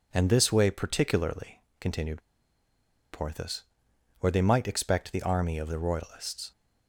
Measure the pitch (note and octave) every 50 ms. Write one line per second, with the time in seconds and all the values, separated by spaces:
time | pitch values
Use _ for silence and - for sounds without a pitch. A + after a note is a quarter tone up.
0 | _ _ - F2+ F#2 F#2 A2+ B2 - - A2 A2 G#2 G2 - - - - - -
1 | D3+ - - F2 E2 D#2 - - - - - _ _ _ _ _ - F#2 - -
2 | D#2 D#2 D#2 - _ _ _ _ _ _ _ _ _ _ _ _ _ _ _ _
3 | _ _ - - D#2+ D#2 D#2 - E2 D#2+ - - _ _ _ _ _ _ _ _
4 | _ _ _ _ - F#2 F2+ F#2+ F#2 G2 A#2 C3 A2+ - - - - - F#2+ F2+
5 | - - - F#2 - F2+ F#2 F2+ F2 E2+ D#2+ D#2 D#2 D#2+ E2 D#2+ E2 F2 E2+ D#2
6 | - - - - - - - - - - _ _ _ _ _ _ _